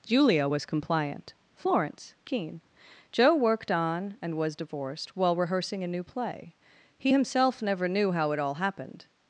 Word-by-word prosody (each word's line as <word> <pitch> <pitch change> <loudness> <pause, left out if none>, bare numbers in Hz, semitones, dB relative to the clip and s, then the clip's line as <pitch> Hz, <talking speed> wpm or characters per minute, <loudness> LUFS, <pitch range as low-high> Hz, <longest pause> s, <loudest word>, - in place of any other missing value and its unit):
Julia 225 - +5
was 145 0 -1
compliant: 155 -1 -3 0.2
Florence 365 -1 -1
"keen." 165 - -5 0.5
Joe 270 +7 +6
worked 225 -8 +2
on 170 +4 -1
and 165 -2 -5
was 155 -1 -1
divorced 150 -2 -8
while 180 -2 +3
rehearsing 185 +2 -1
a 180 - -4
new 175 0 -4
play. 205 -6 -7 0.4
He 270 0 +2
himself 260 -1 +3
never 195 -3 0
knew 195 +1 +2
how 155 -3 +1
it 150 - -2
all 140 -1 -2
happened 195 +3 -5
180 Hz, 155 wpm, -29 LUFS, 160-225 Hz, 0.5 s, Joe